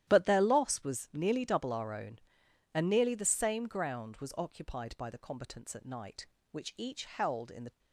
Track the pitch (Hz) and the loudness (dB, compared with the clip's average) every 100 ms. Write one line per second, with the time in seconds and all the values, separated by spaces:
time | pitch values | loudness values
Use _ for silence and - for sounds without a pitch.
0 | _ 208 190 196 208 277 269 - 139 127 | _ 6 8 6 8 6 4 -4 -4 -6
1 | - 147 180 254 247 175 131 117 110 104 | -6 -2 0 0 2 0 2 -2 -4 -6
2 | 107 110 _ _ _ _ _ 160 175 208 | -8 -14 _ _ _ _ _ 0 4 4
3 | 247 233 196 - 220 220 233 196 156 123 | 4 2 0 2 0 0 -4 -2 -2 -2
4 | 110 110 139 - 127 - - 131 117 - | -8 -8 -6 -4 -6 -6 -8 -6 -8 -8
5 | 120 120 - 131 120 117 113 117 131 123 | -10 -10 -10 -10 -8 -12 -12 -12 -8 -8
6 | 98 - - _ _ - - - 240 - | -8 -12 -18 _ _ -10 -10 -8 -8 -8
7 | - - 190 120 120 110 120 _ _ | -10 0 0 0 -6 -10 -12 _ _